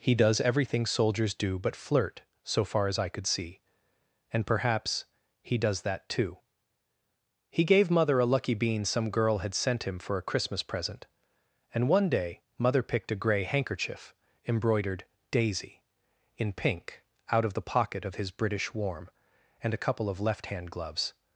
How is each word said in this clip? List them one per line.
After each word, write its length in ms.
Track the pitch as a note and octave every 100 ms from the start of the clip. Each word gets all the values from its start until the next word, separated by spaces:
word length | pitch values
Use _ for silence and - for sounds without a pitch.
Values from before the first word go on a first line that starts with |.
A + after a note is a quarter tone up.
He 120 | -
does 260 | A#2 A2 A2+
everything 460 | B2 B2+ C3 A#2+ A#2
soldiers 480 | - A2 G#2 G#2+
do 240 | - G2 F#2
but 160 | G#2
flirt, 480 | - - C#3+ F#2 - _ _
so 220 | - -
far 220 | G2+ A2 G2+
as 100 | G2
I 100 | F#2+
could 200 | - G2
see, 340 | - E2+ E2 _ _ _ _ _ _ _
and 140 | A#2 -
perhaps 580 | A2 A#2+ A2 - - - _ _ _
he 160 | - A#2+
does 240 | A2 G2
that 260 | G2+ F#2+ _
too? 300 | - G2+ - _ _ _ _ _ _ _ _ _ _ _
He 120 | -
gave 280 | E3+ G3 F3+
Mother 260 | E3+ D3 C3
a 80 |
lucky 300 | B2 C3 -
bean 280 | A2 A#2 A2
some 280 | G#2 A#2+ A2
girl 280 | A2+ A2 G#2
had 140 | G2+
sent 300 | - - A#2+
him 160 | - F#2
for 180 | - G2
a 60 |
Christmas 400 | - B2+ - G2
present, 420 | - F2+ F2 G2 - _ _ _ _ _ _
and 160 | A#2+ B2
one 220 | F#3+ F#3+
day 320 | A#2 F2 - _ -
Mother 240 | B2 C3
picked 300 | - A#2+ -
a 100 | G2+
grey 220 | A2+ G#2
handkerchief, 720 | F#2+ C#3 C3 F#2+ - - - _ _ _ -
embroidered" 580 | A2+ A2+ G#2+ G2 F#2 - _ _
Daisy" 520 | A#2+ A2+ F#2 - _ _ _ _ _ _ -
in 140 | G#2+
pink, 520 | - C#3+ E2+ - - _ _ -
out 140 | A2+
of 80 | A2
the 80 | G2+
pocket 420 | - B2 A2+ G2
of 120 | G2
his 160 | F#2 F#2+
British 420 | - A2 G2+ -
warm, 340 | G#2+ G2+ D#2+ F#2 _ _ _ _ _
and 100 | A2+
a 120 | A2
couple 260 | - - G#2
of 100 | F#2+
left 280 | G#2+ G#2 -
hand 240 | F#2 F2
gloves. 420 | F2 D#2+ D#2+ - _ _